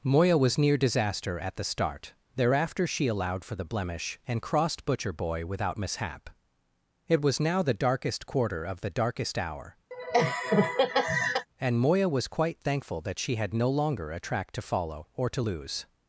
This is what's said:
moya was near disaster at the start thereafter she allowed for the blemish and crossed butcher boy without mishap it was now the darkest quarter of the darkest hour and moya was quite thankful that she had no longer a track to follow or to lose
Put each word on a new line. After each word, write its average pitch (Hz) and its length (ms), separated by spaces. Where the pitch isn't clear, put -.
moya 165 320
was 131 220
near 147 200
disaster 107 600
at 85 200
the 101 60
start - 520
thereafter 139 520
she - 180
allowed 95 400
for - 80
the 87 160
blemish 92 580
and 117 140
crossed 156 420
butcher 120 300
boy 82 320
without 95 340
mishap 95 520
it 160 100
was 143 180
now 170 240
the 139 120
darkest 123 520
quarter 95 380
of 92 160
the 104 100
darkest - 480
hour 80 380
and 123 180
moya 175 300
was 135 220
quite 165 320
thankful 139 400
that 90 180
she - 160
had 107 180
no 117 160
longer 139 420
a 85 80
track - 340
to - 80
follow 80 520
or 127 160
to - 120
lose 85 480